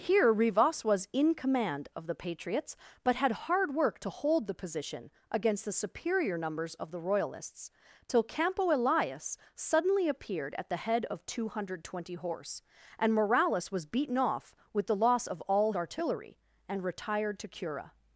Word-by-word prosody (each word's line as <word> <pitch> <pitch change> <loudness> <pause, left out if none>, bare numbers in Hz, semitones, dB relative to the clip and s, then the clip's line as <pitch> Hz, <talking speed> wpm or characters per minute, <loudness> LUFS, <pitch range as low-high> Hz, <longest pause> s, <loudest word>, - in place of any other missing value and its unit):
Here 365 - +6
Rivas 225 +7 +4
was 200 -3 +3
in 305 +5 +4
command 235 - 0
of 160 - -10
the 170 - -3
Patriots, 175 - -4 0.3
but 250 -1 +3
had 260 -3 +1
hard 360 -3 +2
work 320 - +2
to - - -5
hold 300 -5 +1
the 195 - -4
position 155 -5 -7 0.2
against 220 -1 +1
the 210 - -4
superior 220 - +1
numbers 160 0 -4
of - - -7
the 175 +2 -8
Royalists, 195 +4 -2 0.4
till 235 -3 +4
Campo 350 - +1
Elias 275 +4 +1 0.2
suddenly 360 +2 +4
appeared 190 - -4
at - - -8
the 175 - -3
head 230 +1 +1
of 170 - -7
two 225 -2 -3
hundred 195 -5 -6
twenty 180 -1 -8
horse, 175 -1 -5 0.3
and 225 0 +3
Morales 215 - +3
was 185 -5 -3
beaten 250 - -1
off 260 -3 0 0.2
with 205 -1 0
the 220 - +3
loss 240 +3 +4
of 175 - -6
all 205 +2 +3
artillery, 190 - -4 0.3
and 195 -1 -4
retired 210 +3 -2
to 210 - -8
Cura. 160 -6 -8
215 Hz, 170 wpm, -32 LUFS, 180-270 Hz, 0.4 s, Here